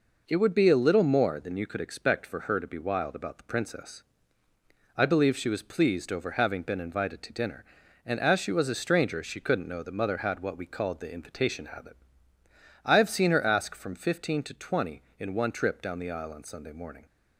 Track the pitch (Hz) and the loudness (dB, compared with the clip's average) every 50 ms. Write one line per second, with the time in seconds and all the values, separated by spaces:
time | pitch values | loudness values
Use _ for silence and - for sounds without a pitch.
0 | _ _ _ _ _ - 160 175 214 220 175 208 196 185 156 127 120 151 180 220 | _ _ _ _ _ -2 2 4 4 4 6 6 8 8 8 8 6 6 6 6
1 | 190 143 135 139 123 92 76 73 - 90 90 95 104 - - - - - - - | 6 6 6 6 4 4 2 -4 -6 -6 -4 -4 -4 -4 -4 -8 -8 -8 -10 0
2 | _ 135 113 - - - - 82 - - 107 95 87 82 - 80 76 95 98 92 | _ 2 2 2 -2 -10 -10 -8 -2 -2 -2 -2 -2 -6 -10 -8 -4 -2 -2 -2
3 | 80 73 71 - - 78 - - - - - 117 110 - - - - - - - | -2 -4 -8 -10 -10 -10 -12 -12 -12 -4 -4 -4 -4 -4 -10 -14 -14 -16 -20 -20
4 | _ _ _ _ _ _ _ _ _ _ _ _ _ _ _ _ _ _ _ - | _ _ _ _ _ _ _ _ _ _ _ _ _ _ _ _ _ _ _ 0
5 | 123 139 165 156 147 135 123 - - 123 107 101 - _ - - 170 127 95 85 | 2 4 4 4 4 4 2 2 -2 -2 -2 -2 -6 _ 0 2 2 2 2 0
6 | - - 98 87 78 87 - - 120 104 98 92 85 - 104 95 87 87 85 98 | -4 -4 -6 -6 -6 -4 0 0 0 2 0 -4 -4 -4 -4 -4 -4 -4 -4 -2
7 | 98 95 - - - - - - 117 104 71 65 - _ - _ _ _ _ _ | -4 -4 -6 -10 -16 -12 -6 -6 -6 -6 -6 -12 -20 _ -20 _ _ _ _ _
8 | _ 117 120 - - 147 185 185 - - 190 170 147 131 120 - - - 175 180 | _ -6 -4 0 2 2 2 2 0 -2 0 0 0 0 -4 -6 -2 2 2 2
9 | 139 98 - 82 80 - - 101 _ - 135 101 85 82 87 85 82 90 92 101 | 2 0 -2 -8 -8 -8 -12 -8 _ 0 0 0 0 -6 -8 -8 -8 -8 -4 -2
10 | 113 104 95 87 - 101 92 87 90 95 85 87 90 - - - 110 95 87 80 | -2 -2 -2 -2 -2 -4 -4 -2 -6 -8 -6 -8 -12 -12 -4 -4 -4 -4 -4 -6
11 | 87 80 82 87 82 - - - 131 127 - - 78 - - - - - - _ | -10 -10 -10 -12 -14 -16 -4 -2 -2 -2 -2 -6 -12 -14 -14 -16 -16 -18 -20 _
12 | _ _ _ _ _ _ _ _ _ _ _ _ - - - _ _ 123 151 202 | _ _ _ _ _ _ _ _ _ _ _ _ -20 -20 -20 _ _ 6 6 6
13 | 220 202 - - 190 175 165 156 - 110 107 101 - - - - - 104 90 - | 6 4 2 2 4 4 4 4 4 4 2 2 0 -4 -14 -12 -10 -10 -10 -4
14 | - 175 165 - - - 156 147 135 - - _ - - 190 170 110 82 76 - | -2 -2 -2 -2 -2 -2 -2 -2 -4 -6 -14 _ -6 -2 -2 -2 -2 -2 -6 -12
15 | _ _ _ _ 107 98 95 107 117 113 - - - 104 - - - 98 87 90 | _ _ _ _ -8 -4 -2 -2 -2 -2 -2 0 0 0 0 -2 -8 -8 -6 -6
16 | 90 87 85 80 80 80 78 76 73 - - 82 76 76 76 80 87 80 71 69 | -6 -6 -6 -6 -8 -10 -12 -14 -14 -14 -14 -14 -14 -14 -12 -12 -12 -12 -14 -16
17 | 71 _ _ _ _ _ _ | -20 _ _ _ _ _ _